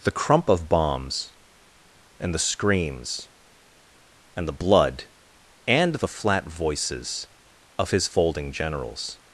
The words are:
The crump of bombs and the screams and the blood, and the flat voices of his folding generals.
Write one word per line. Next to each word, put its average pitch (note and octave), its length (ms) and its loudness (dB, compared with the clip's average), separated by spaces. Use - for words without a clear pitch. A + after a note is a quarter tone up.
The - 80 -2
crump - 380 2
of F2 180 2
bombs C#2+ 640 0
and F2+ 140 -4
the D#2+ 60 -2
screams D#2+ 880 -2
and F2 120 -4
the D2 60 -6
blood, D#2+ 520 4
and D#3+ 280 2
the A#2+ 140 -2
flat G2 420 -2
voices D2+ 760 -6
of G2+ 140 0
his F#2+ 160 2
folding D#2 440 0
generals. C2+ 680 -6